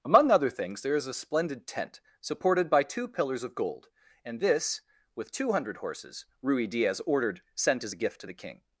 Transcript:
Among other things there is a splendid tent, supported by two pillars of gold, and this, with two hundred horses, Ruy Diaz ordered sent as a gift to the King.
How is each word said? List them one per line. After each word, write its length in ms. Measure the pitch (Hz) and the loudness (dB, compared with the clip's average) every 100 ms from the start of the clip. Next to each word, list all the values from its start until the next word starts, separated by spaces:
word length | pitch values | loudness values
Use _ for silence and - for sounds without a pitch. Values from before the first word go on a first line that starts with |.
Among 280 | 127 214 302 | 8 6 8
other 180 | 196 135 | 6 4
things 320 | - 90 101 | -2 -8 -6
there 140 | 135 | -2
is 100 | 147 | -2
a 80 | 131 | -2
splendid 540 | 123 - 151 170 127 - | -10 -2 -2 -2 -6 -8
tent, 340 | - - - _ _ | -8 -8 -10 _ _
supported 480 | - - 185 180 165 | -8 0 2 2 6
by 120 | 147 | 4
two 240 | 143 - 247 | 4 -6 -6
pillars 360 | 190 139 127 | -4 -2 -2
of 100 | 120 | -6
gold, 360 | - 92 64 - _ _ _ | -4 -4 -4 -16 _ _ _
and 160 | 123 117 | -12 -2
this, 420 | - 147 - - _ _ _ | 2 2 0 -8 _ _ _
with 160 | - 107 | -12 -10
two 220 | - 262 | -4 -2
hundred 260 | 196 107 95 | -2 -2 -8
horses, 480 | 90 73 65 - - _ | -8 -8 -14 -18 -18 _
Ruy 280 | 131 135 110 | 0 0 0
Diaz 320 | 117 104 98 - | 2 0 0 0
ordered 360 | 139 117 90 _ | 0 0 -4 _
sent 300 | - - 131 | -2 0 0
as 80 | 110 | -4
a 60 | 95 | -4
gift 240 | 107 - | -4 -4
to 80 | 98 | -16
the 80 | |
King. 260 | 90 87 - _ _ | -14 -14 -16 _ _